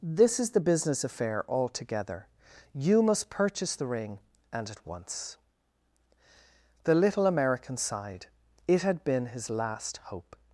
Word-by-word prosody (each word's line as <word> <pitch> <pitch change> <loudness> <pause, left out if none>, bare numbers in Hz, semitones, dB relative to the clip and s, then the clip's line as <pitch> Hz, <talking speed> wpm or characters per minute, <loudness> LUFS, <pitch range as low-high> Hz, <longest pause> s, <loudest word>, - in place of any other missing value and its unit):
"This 230 +9 +5
is 240 -2 0
the 215 - +4
business 160 -6 +2
affair 115 -4 -3
altogether. 115 -5 -4 0.5
You 195 +11 +5
must 210 -2 +2
purchase 200 -3 -1
the 145 - -5
ring, 110 -5 -6 0.3
and 115 -2 -6
at 105 -1 -16
once." 85 +1 -8 1.5
The 160 - +5
little 200 +3 +4
American 130 -7 +1
sighed. 100 -6 -5 0.4
It 180 0 +5
had 190 -4 -1
been 130 -4 0
his 120 -1 -8
last 110 -1 -4
hope. - - -14
135 Hz, 135 wpm, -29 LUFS, 115-190 Hz, 1.5 s, This